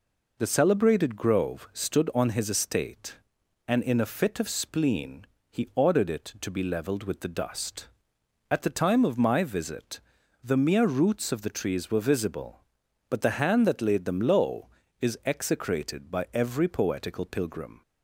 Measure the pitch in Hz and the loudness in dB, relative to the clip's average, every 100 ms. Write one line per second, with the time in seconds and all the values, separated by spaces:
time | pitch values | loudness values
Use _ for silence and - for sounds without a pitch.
0 | _ _ _ _ 113 - 165 202 226 214 | _ _ _ _ -2 4 4 4 4 4
1 | 147 104 113 104 67 67 - - - 143 | 2 0 2 4 2 -6 -16 -10 0 2
2 | 160 123 123 110 104 98 - 101 67 - | 2 2 0 0 -2 -4 -2 -2 -4 -10
3 | - - _ _ _ _ - 120 127 120 | -18 -20 _ _ _ _ -2 0 2 0
4 | 107 - 196 - 220 - - 160 151 95 | 0 0 -2 -2 -6 -6 -6 -2 0 0
5 | 67 67 95 _ _ - 117 - 151 156 | -6 -14 -20 _ _ -8 -4 2 2 2
6 | 90 78 - 104 - 95 92 85 80 98 | 0 -4 -8 -12 -8 -4 -4 -4 -4 -6
7 | 101 87 92 82 65 - - - - _ | -6 -6 -6 -6 -8 -8 -12 -12 -20 _
8 | _ _ _ _ _ 147 160 - 165 240 | _ _ _ _ _ -2 -2 0 2 4
9 | 214 120 117 131 170 95 78 71 _ - | 2 2 2 2 0 -4 -6 -10 _ -18
10 | _ _ _ _ 120 131 143 202 226 131 | _ _ _ _ 0 2 4 4 2 2
11 | 185 214 - 113 104 - 101 92 - 110 | 2 0 -4 -4 -4 -4 -2 -2 0 0
12 | 110 139 107 73 62 - _ _ _ _ | 2 0 0 -6 -12 -18 _ _ _ _
13 | _ 120 117 107 147 233 214 135 110 101 | _ 0 0 0 2 4 4 2 2 2
14 | 90 92 120 190 78 58 - _ _ _ | 0 0 2 2 2 -4 -12 _ _ _
15 | 120 107 - 143 - - - 82 - 69 | -4 -2 -4 -4 -4 -4 -2 -4 -4 -12
16 | 71 90 90 117 123 127 175 - 95 69 | -6 -6 -2 -2 -2 0 0 2 0 -2
17 | 90 - 90 - 85 - 62 57 _ _ | -8 -8 -6 -4 -6 -8 -14 -18 _ _